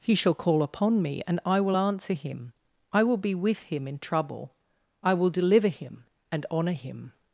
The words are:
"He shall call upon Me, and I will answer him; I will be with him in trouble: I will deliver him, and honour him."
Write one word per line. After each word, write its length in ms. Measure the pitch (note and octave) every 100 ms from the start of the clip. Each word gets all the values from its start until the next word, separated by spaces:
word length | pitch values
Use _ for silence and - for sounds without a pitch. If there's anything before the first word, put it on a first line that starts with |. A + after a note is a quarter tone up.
"He 120 | -
shall 180 | G3+ F#3
call 300 | D#3+ F3 D#3
upon 360 | D3 - G#3 A3+
Me, 180 | D#3 C#3 -
and 120 | F3
I 160 | F3+ F#3+
will 160 | G3 F#3+
answer 380 | G3 G3 -
him; 400 | F3 C#3+ B2+ B2 _ _ _ _
I 100 | G#3
will 140 | A#3 A#3
be 160 | G3+
with 300 | F#3 G3+ A3
him 220 | - D3+ C3+
in 120 | C#3+
trouble: 560 | - D#3+ D3+ A2+ C#3 _ _ _ _ _
I 100 | F3+
will 160 | F#3 F3+
deliver 380 | F3 F3+ G#3+ G3+
him, 380 | - B2+ A#2+ _ _ _
and 140 | D#3 -
honour 220 | E3 E3+
him." 400 | D#3+ B2 A#2+ A#2+ _ _